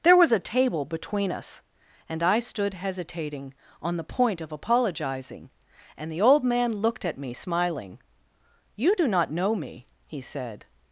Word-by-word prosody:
"There 355 +2 +10
was 350 -5 +7
a 225 - +5
table 240 - +1
between 185 +5 -3
us, - - -7 0.5
and 160 +1 -3
I 190 +6 +5
stood 205 -4 -2
hesitating, 170 -7 -6 0.3
on 170 +1 -1
the 165 - -7
point 230 -9 +1
of 160 -1 -8
apologizing, 155 - -1 0.4
and 155 +1 -8
the 160 +4 -4
old 270 +6 +7
man 245 -1 +2
looked 225 0 -1
at 170 - -3
me 130 -3 -6
smiling." 170 - -3 0.8
You 340 - +3
do 345 -9 +2
not 175 -7 +2
know 190 +7 +1
me,' 140 - -9 0.2
he 145 - -8
said. 125 -4 -8
175 Hz, 165 wpm, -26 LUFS, 155-225 Hz, 0.8 s, There